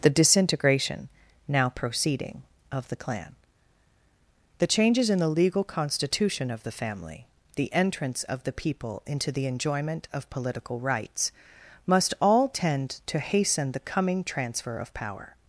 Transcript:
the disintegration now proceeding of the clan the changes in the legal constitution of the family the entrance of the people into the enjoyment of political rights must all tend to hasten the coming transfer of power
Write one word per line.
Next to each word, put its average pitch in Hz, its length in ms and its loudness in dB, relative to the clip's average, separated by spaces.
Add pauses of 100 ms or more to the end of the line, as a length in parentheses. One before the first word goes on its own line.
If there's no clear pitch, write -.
the 156 80 6
disintegration 147 1000 2 (380)
now 135 220 2
proceeding - 720 -4 (300)
of 135 160 -6
the - 80 -4
clan 107 400 -8 (1200)
the 175 80 4
changes 226 460 4
in 190 80 4
the 165 100 2
legal 180 340 2
constitution 151 880 -2
of 113 140 -8
the 113 80 -6
family 92 560 -8 (280)
the 139 160 -2
entrance 170 540 0
of 131 200 -6
the 135 80 -2
people 127 540 -6
into 143 240 -2
the 135 160 -2
enjoyment 147 640 -4
of 143 200 -8
political 123 500 -6
rights 123 520 -2 (540)
must 185 360 4
all 233 260 6
tend 143 600 -2
to 156 120 -2
hasten 156 520 0
the 135 140 -8
coming 185 380 0
transfer 120 540 -4
of - 160 -8
power - 420 -10 (140)